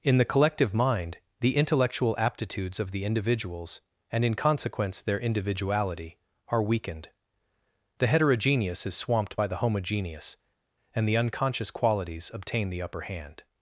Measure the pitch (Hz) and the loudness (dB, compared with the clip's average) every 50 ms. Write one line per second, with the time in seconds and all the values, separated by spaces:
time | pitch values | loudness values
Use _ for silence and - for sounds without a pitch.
0 | - 147 127 127 123 - - 135 147 156 - - 143 101 95 107 123 135 120 95 | 4 4 4 4 4 4 4 4 4 4 4 2 0 2 4 2 2 2 2 0
1 | 85 85 82 - _ _ _ _ 120 131 135 147 151 - 165 135 127 120 - - | -2 -6 -10 -12 _ _ _ _ 0 2 4 4 2 4 4 4 4 2 2 0
2 | 131 113 110 - 113 - - - 117 98 - - 95 92 92 - 104 95 98 98 | 0 0 2 2 0 0 0 -2 -8 -4 -4 -4 -4 -4 -4 -4 -4 -4 -4 -4
3 | 95 107 110 113 101 113 120 113 - 92 87 85 85 - - - _ _ _ _ | -2 0 0 0 2 2 0 0 -2 -6 -8 -8 -8 -8 -10 -12 _ _ _ _
4 | _ _ - 117 120 117 113 - - 151 151 139 - 117 - - 104 95 92 - | _ _ -2 0 2 2 0 2 2 2 2 2 -2 -4 -2 -2 -2 -2 -2 -4
5 | - - 101 101 120 117 113 107 95 101 98 95 98 95 101 104 104 95 85 82 | -2 -2 -2 0 0 0 0 0 0 -2 -2 -2 -2 0 0 0 0 -2 -4 -6
6 | 82 82 - _ _ _ _ _ _ - 117 113 107 104 117 110 - - 82 78 | -10 -14 -16 _ _ _ _ _ _ -2 0 0 2 2 0 -2 -2 -6 -8 -10
7 | 78 - _ _ _ _ _ _ _ _ _ _ _ _ _ _ _ _ _ _ | -12 -16 _ _ _ _ _ _ _ _ _ _ _ _ _ _ _ _ _ _
8 | 127 110 131 160 160 143 131 110 101 135 143 127 104 90 87 - - 98 - - | 2 2 4 4 4 4 4 4 4 2 2 2 2 0 0 -2 -2 -2 -2 -2
9 | - - 120 110 104 - - - 104 95 92 - 123 117 107 101 92 - 104 104 | 0 0 0 0 0 -2 -2 -2 -2 -2 -2 -2 0 0 0 0 -2 -2 -2 -2
10 | 95 85 78 78 - - - _ _ _ _ _ _ _ _ _ _ _ _ 113 | -2 -4 -8 -8 -8 -8 -8 _ _ _ _ _ _ _ _ _ _ _ _ 0
11 | 110 107 110 113 120 117 - - 135 135 123 - 110 - - - - 113 107 101 | 0 2 2 2 0 0 -2 -2 -2 -2 -2 -4 -6 -6 -4 0 2 2 2 0
12 | 90 82 82 82 - - - 98 92 - - 117 104 95 90 87 90 87 - 85 | -2 -6 -6 -8 -8 -8 -8 -8 -8 -4 -4 -2 -2 -2 -4 -6 -6 -6 -8 -10
13 | - - 98 85 76 73 76 - _ _ _ _ | -8 -8 -10 -10 -10 -14 -18 -20 _ _ _ _